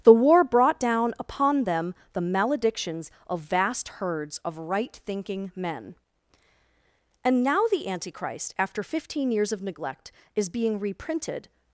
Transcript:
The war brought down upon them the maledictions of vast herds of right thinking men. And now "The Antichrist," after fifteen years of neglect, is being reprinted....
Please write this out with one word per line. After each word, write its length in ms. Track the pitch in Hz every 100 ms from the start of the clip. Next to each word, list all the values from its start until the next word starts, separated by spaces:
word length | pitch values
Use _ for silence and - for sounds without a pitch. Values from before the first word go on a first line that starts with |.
The 100 | 233
war 300 | 226 269 339
brought 360 | 285 240 262 -
down 340 | 247 226 233 -
upon 440 | - - 277 285
them 300 | 208 165 170 - _
the 80 | -
maledictions 880 | 175 190 226 285 220 220 180 165 151 _ -
of 140 | 175
vast 460 | 151 180 196 247 -
herds 520 | - 185 160 151 -
of 140 | 170 160
right 380 | 165 196 254
thinking 560 | - - 196 190 196 196
men. 400 | 185 175 139 98 - _ _ _ _ _ _ _ _ _ _ _ _
And 200 | 254 254
now 180 | 254 330 453
"The 180 | 370 190
Antichrist," 680 | 185 175 - 143 117 - -
after 240 | 190 -
fifteen 500 | 196 311 - 302 269
years 220 | 214 208
of 100 | 202
neglect, 500 | 196 160 147 - - _ _ -
is 120 | 190
being 300 | 233 226 208
reprinted.... 720 | 202 190 - 320 - 151 - _ _